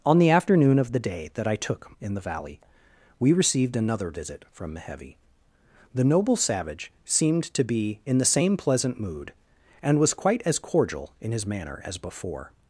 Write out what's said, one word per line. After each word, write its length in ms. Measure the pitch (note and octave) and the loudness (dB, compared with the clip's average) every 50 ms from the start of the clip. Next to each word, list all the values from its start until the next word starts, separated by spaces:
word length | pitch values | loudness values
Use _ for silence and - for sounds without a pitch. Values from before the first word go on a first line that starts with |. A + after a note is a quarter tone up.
| _ | _
On 140 | C#3+ D#3+ | 4 6
the 140 | F3 E3+ D#3+ | 6 6 6
afternoon 480 | D#3+ F3+ - - G3 E3+ C#3+ C3+ C3+ C#3 | 6 4 4 4 4 6 6 6 6 4
of 140 | C3 A#2+ A#2+ | 2 0 -2
the 60 | B2 | -4
day 300 | G#2+ G#2 F2+ E2+ D#2 - _ | -4 -4 -8 -8 -12 -10 _
that 120 | - G#2+ | -6 -4
I 80 | A2 G#2+ | -4 -4
took 400 | G#2 - - A2 - - - - _ | -4 -4 -6 -8 -8 -8 -20 -20 _
in 120 | B2+ G#2 | -8 -8
the 80 | G2+ G2 | -8 -6
valley, 400 | F2+ G2 E2+ D#2 D#2 D2 D2 _ _ _ _ _ _ _ _ _ _ _ _ _ | -6 -8 -8 -8 -10 -12 -16 _ _ _ _ _ _ _ _ _ _ _ _ _
we 140 | A#2+ C#3 | 4 4
received 420 | E3+ F#3 F#3 - - C3+ B2+ B2 B2 | 4 4 4 2 2 0 0 0 0
another 360 | A#2 A2 A2 A2+ G2 G2 E2+ | -2 0 0 -2 -2 -4 -6
visit 340 | D#2 E2+ D#2 - - - - _ | -6 -10 -12 -12 -14 -16 -18 _
from 240 | _ - F2 D#2 D#2 | _ -12 -12 -10 -10
Mehevi. 420 | D#2+ - - D2+ C#2 - C2+ - _ _ _ _ _ _ _ _ _ _ _ _ _ _ _ - | -12 -12 -14 -14 -14 -14 -20 -20 _ _ _ _ _ _ _ _ _ _ _ _ _ _ _ -2
The 100 | B2+ B2+ | 0 2
noble 320 | C3+ D#3 F3+ G#3 B3+ B3 | 4 4 4 2 2 0
savage 560 | - - - A2 F#2 E2+ D#2 D2+ E2 - - _ _ | 0 0 -2 -2 -4 -4 -8 -10 -12 -14 -18 _ _
seemed 420 | _ - - - D#3+ D#3 D#3+ E3+ D#3+ - _ | _ -4 -2 0 2 2 0 0 -2 -2 _
to 100 | - C3 | -2 -2
be 360 | A2 A#2+ A2+ G#2+ G#2+ G#2+ _ _ | 0 0 -2 -2 -4 -6 _ _
in 140 | C3+ C3 B2+ | 0 0 2
the 80 | B2+ | 2
same 320 | - - C#3+ C#3 G2 G2+ - | 2 2 2 2 2 0 0
pleasant 420 | - D3 C3 B2 - B2+ B2 - | 0 0 0 0 0 -4 -6 -6
mood, 320 | G#2+ F#2 D#2+ D2 - - _ _ _ _ _ _ _ _ _ _ | -8 -8 -8 -10 -12 -14 _ _ _ _ _ _ _ _ _ _
and 180 | - C#3+ D3 D3 | 0 0 2 4
was 140 | D#3 D3 | 2 2
quite 300 | - - - F#3+ F#3+ D#3+ - | 0 0 0 0 0 0 -2
as 140 | E3+ D3+ - | -2 -2 -2
cordial 560 | - - - E3+ A#2+ E2 D#2 C#2 C#2+ - _ _ | -4 0 2 2 2 2 -4 -10 -12 -14 _ _
in 120 | - A2 | -8 -6
his 160 | A2+ A#2 G2+ | -6 -4 -4
manner 340 | G2+ G#2 G2 E2+ D2+ C#2+ - | -4 -6 -6 -8 -10 -12 -12
as 140 | - - F#2 | -10 -12 -12
before. 560 | F2 - - - - - F#2 D2+ C2+ C2+ - _ _ _ | -10 -12 -12 -12 -10 -10 -10 -8 -10 -12 -16 _ _ _